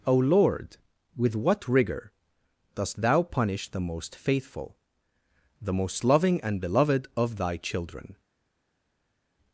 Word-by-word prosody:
O 130 - +5
Lord! 140 +10 +3 0.4
with 120 -1 0
what 190 - 0
rigor, 125 0 +1 0.6
dost 105 - -5
Thou 145 +10 +4
punish 110 - -3
the 95 - -6
most 85 -1 -7
faithful, 135 -1 -4 0.8
the 100 -3 -4
most 95 +3 -3
loving 170 +7 +4
and 105 -3 -4
beloved 135 +9 +2
of 115 -1 0
Thy 90 -4 -3
children. 85 0 -8
120 Hz, 120 wpm, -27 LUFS, 95-135 Hz, 0.8 s, O